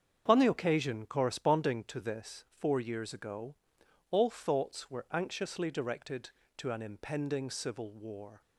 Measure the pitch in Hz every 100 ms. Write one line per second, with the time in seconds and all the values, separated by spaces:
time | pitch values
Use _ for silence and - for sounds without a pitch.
0 | _ _ - 240 254 - 175 156 135 110
1 | 110 147 127 - 151 156 147 117 107 131
2 | 113 110 - - _ _ 156 135 117 113
3 | 110 110 110 104 120 - _ _ _ _
4 | _ 190 233 - - 139 - - - 127
5 | - 165 185 - 180 - 170 151 120 117
6 | - 127 - _ _ - 131 113 110 101
7 | - 147 143 139 131 - 139 117 107 107
8 | 110 101 104 104 _